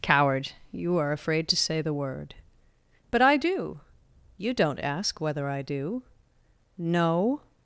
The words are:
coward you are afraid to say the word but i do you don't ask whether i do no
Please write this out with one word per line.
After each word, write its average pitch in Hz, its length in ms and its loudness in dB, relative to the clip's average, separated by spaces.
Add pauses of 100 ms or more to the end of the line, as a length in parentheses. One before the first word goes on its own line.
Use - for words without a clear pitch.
coward 139 520 2 (180)
you 170 260 -2
are 147 140 0
afraid 160 380 -2
to - 60 2
say 160 260 -2
the 156 120 -2
word 143 420 -6 (760)
but 240 100 2
i 277 160 6
do 285 440 -2 (560)
you 220 160 -2
don't 165 260 2
ask 147 420 -4
whether 147 280 -2
i 139 120 -4
do 147 420 -4 (720)
no 175 640 2 (240)